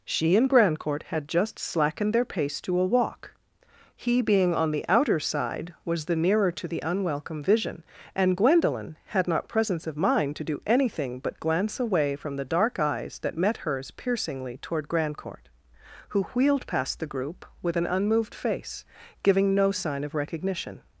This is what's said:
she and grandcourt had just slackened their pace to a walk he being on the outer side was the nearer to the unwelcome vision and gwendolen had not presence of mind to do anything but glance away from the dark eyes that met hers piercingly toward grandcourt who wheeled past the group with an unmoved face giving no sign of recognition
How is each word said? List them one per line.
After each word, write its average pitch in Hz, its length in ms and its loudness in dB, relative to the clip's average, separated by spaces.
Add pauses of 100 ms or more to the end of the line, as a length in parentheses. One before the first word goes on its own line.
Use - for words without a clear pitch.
she 165 300 2
and 254 140 4
grandcourt 160 540 4
had 151 240 -4
just 180 320 0
slackened 175 540 0
their 240 120 2
pace 147 360 -4
to 180 180 0
a 180 60 4
walk 214 480 0 (640)
he 240 280 0
being 190 320 4
on 156 160 2
the 151 180 -2
outer 214 300 4
side 151 560 -4 (100)
was 165 200 -2
the 175 100 0
nearer 185 360 2
to - 160 -8
the 160 140 -4
unwelcome 156 640 -4
vision 196 400 2 (320)
and 185 200 2
gwendolen 180 720 2
had 185 220 0
not 165 200 0
presence 214 380 0
of 151 100 -6
mind 160 420 2
to 160 60 -6
do 147 220 -4
anything 170 540 0
but - 200 -6
glance 170 400 0
away 170 360 2
from 139 200 -6
the 139 100 -4
dark 180 340 0
eyes 135 400 -2
that - 180 -4
met 190 200 0
hers 135 340 -6
piercingly 135 680 -6
toward 156 300 -4
grandcourt 151 640 -4 (600)
who 196 140 0
wheeled 277 420 2
past - 340 -2
the 156 80 -4
group 143 380 -6 (160)
with 170 160 0
an 170 80 0
unmoved 214 480 0
face - 500 -6 (380)
giving 196 320 4
no 196 180 2
sign 143 320 -4
of 147 120 -6
recognition 156 680 -4 (200)